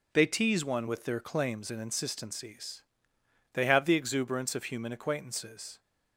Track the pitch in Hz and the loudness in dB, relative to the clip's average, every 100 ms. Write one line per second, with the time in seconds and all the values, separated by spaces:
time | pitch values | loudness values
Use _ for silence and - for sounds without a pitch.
0 | _ - 156 - 226 202 139 120 117 117 | _ 4 4 4 2 2 0 -2 -2 -4
1 | - 117 - 160 131 107 104 113 113 - | -2 -4 -2 -2 -2 -2 -6 -8 -4 -4
2 | 143 - 107 - 117 104 - - _ _ | -4 -6 -8 -10 -12 -14 -14 -14 _ _
3 | _ _ _ _ _ - 127 135 143 160 | _ _ _ _ _ 0 6 6 8 4
4 | 127 135 127 127 127 123 - 123 117 120 | 4 0 0 -2 -2 -4 -6 -6 -6 -6
5 | 151 147 123 - 113 113 - - _ _ | -4 -4 -4 -8 -8 -14 -16 -16 _ _
6 | _ | _